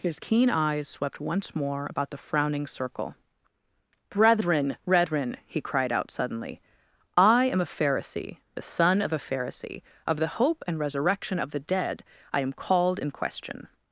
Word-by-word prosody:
His 170 Hz, -4 st, -3 dB
keen 240 Hz, +3 st, +3 dB
eyes 150 Hz, -5 st, +1 dB
swept 140 Hz, +1 st, -5 dB
once 170 Hz, +6 st, -2 dB
more 140 Hz, -2 st, -2 dB
about 140 Hz, 0 st, -3 dB
the 145 Hz, -, -9 dB
frowning 145 Hz, 0 st, -1 dB
circle." 130 Hz, -2 st, -6 dB, 0.9 s
Brethren!" 200 Hz, -10 st, +4 dB
brethren 160 Hz, -8 st, +2 dB
he 155 Hz, -, -4 dB
cried 130 Hz, -4 st, -1 dB
out 115 Hz, -, -1 dB
suddenly," 115 Hz, -2 st, -5 dB, 0.6 s
I 225 Hz, +7 st, +8 dB
am 185 Hz, -8 st, +1 dB
a 180 Hz, -, +1 dB
Pharisee, 140 Hz, -3 st, -2 dB, 0.2 s
the -, -, -7 dB
son 180 Hz, +4 st, +3 dB
of 200 Hz, -, -2 dB
a 155 Hz, -, +1 dB
Pharisee; 135 Hz, -3 st, -6 dB, 0.2 s
of 160 Hz, -2 st, +1 dB
the 160 Hz, +1 st, +1 dB
hope 300 Hz, -, +1 dB
and 165 Hz, -2 st, -2 dB
resurrection 155 Hz, +6 st, 0 dB
of -, -, -3 dB
the 145 Hz, -, -3 dB
dead 180 Hz, +6 st, -2 dB, 0.3 s
I 140 Hz, -, +2 dB
am 135 Hz, 0 st, -3 dB
called 180 Hz, +2 st, +2 dB
in 145 Hz, -, -3 dB
question -, -, -7 dB
155 Hz, 165 wpm, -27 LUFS, 140-185 Hz, 0.9 s, I